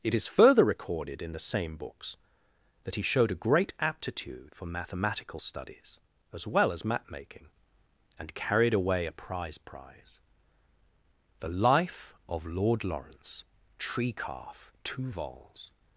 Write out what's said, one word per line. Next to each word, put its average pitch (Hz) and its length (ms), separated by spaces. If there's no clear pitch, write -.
It 110 120
is 107 120
further 226 360
recorded 85 580
in 82 100
the 80 160
same 82 280
books - 420
that - 100
he 101 80
showed 117 280
a 87 140
great 160 340
aptitude 69 760
for - 100
mathematical 87 720
studies - 640
as - 140
well 139 240
as 87 140
map 113 260
making, - 360
and 80 180
carried 113 380
away 92 320
a 80 60
prize 85 460
prize - 640
(The 82 80
Life 123 640
of 80 160
Lord 101 400
Lawrence, - 580
tree 120 360
calf, - 580
two 131 240
vols. 73 640